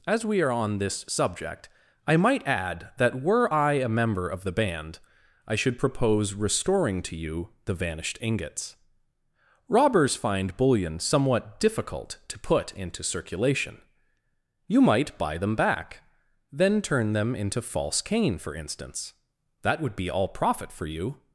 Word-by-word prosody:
As 220 Hz, +4 st, +1 dB
we 210 Hz, -4 st, +2 dB
are 130 Hz, -, +3 dB
on 105 Hz, -4 st, -1 dB
this 100 Hz, -1 st, -3 dB
subject, -, -, -3 dB, 0.4 s
I 155 Hz, +2 st, +6 dB
might 235 Hz, -, +3 dB
add 90 Hz, -10 st, -2 dB
that 125 Hz, 0 st, +2 dB
were 220 Hz, -, +3 dB
I 150 Hz, -1 st, +4 dB
a 130 Hz, -3 st, +1 dB
member 110 Hz, -5 st, 0 dB
of 95 Hz, -1 st, -8 dB
the 95 Hz, -2 st, -4 dB
Band 85 Hz, -6 st, -3 dB, 0.5 s
I 110 Hz, -, -1 dB
should 120 Hz, +3 st, +1 dB
propose 110 Hz, -7 st, +1 dB
restoring 105 Hz, -, +1 dB
to 85 Hz, -, -7 dB
you 80 Hz, +3 st, -7 dB, 0.2 s
the 100 Hz, -, -2 dB
vanished 85 Hz, -2 st, -4 dB
ingots 115 Hz, -3 st, -4 dB, 0.9 s
robbers -, -, +6 dB
find 95 Hz, -1 st, -2 dB
bullion 100 Hz, -12 st, +2 dB
somewhat 125 Hz, -8 st, +1 dB
difficult 220 Hz, 0 st, -2 dB
to -, -, -8 dB
put -, -, 0 dB
into -, -, -9 dB
circulation: -, -, -1 dB, 0.9 s
you 240 Hz, +8 st, +5 dB
might 150 Hz, -, +4 dB
buy 75 Hz, +1 st, -3 dB
them 105 Hz, +4 st, -1 dB
back; -, -, 0 dB, 0.5 s
then 195 Hz, +8 st, +3 dB
turn 115 Hz, -, 0 dB
them 105 Hz, +4 st, 0 dB
into 105 Hz, +1 st, -3 dB
false 80 Hz, -11 st, -1 dB
cane, 210 Hz, -6 st, 0 dB
for -, -, -9 dB
instance 75 Hz, -2 st, -8 dB, 0.5 s
that -, -, +1 dB
would -, -, -4 dB
be 90 Hz, -1 st, -4 dB
all 95 Hz, +1 st, 0 dB
profit -, -, -2 dB
for -, -, -8 dB
you!" 85 Hz, -, -7 dB
110 Hz, 155 wpm, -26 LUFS, 95-145 Hz, 0.9 s, I